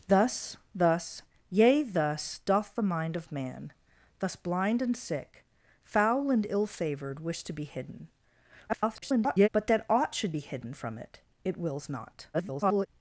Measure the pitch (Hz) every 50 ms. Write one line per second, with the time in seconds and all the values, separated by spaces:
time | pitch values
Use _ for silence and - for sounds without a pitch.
0 | _ - 196 190 220 254 - - - - - - _ _ _ 180 175 165 165 175
1 | - - - - - _ _ _ _ _ 180 196 220 240 277 294 302 240 180 170
2 | 151 151 151 151 - - - - _ - 196 208 208 - _ - 214 196 175 165
3 | 160 165 160 170 165 - 151 139 135 127 127 127 143 147 - _ _ _ _ _
4 | _ _ _ _ 190 185 - - _ 180 175 180 190 208 226 240 262 240 240 -
5 | - - 165 135 - _ _ - _ _ _ _ _ _ _ _ _ - - 220
6 | 208 220 240 277 285 277 262 220 208 - - 202 214 208 - - 175 156 143 139
7 | 139 139 139 151 156 165 170 - - - 160 151 151 143 - 131 135 139 - -
8 | 156 - _ _ _ _ _ _ _ _ - - - - - - - 226 - -
9 | - - 277 233 208 - - 190 196 214 - 214 214 - 233 - - - 208 247
10 | 277 - - - - 185 156 147 139 - - 123 113 113 123 - - 117 110 110
11 | - _ - - _ _ _ _ _ 185 175 - 170 160 135 143 - - 139 117
12 | 113 - _ - - - - 175 175 196 135 143 202 196 208 196 196 _ _ _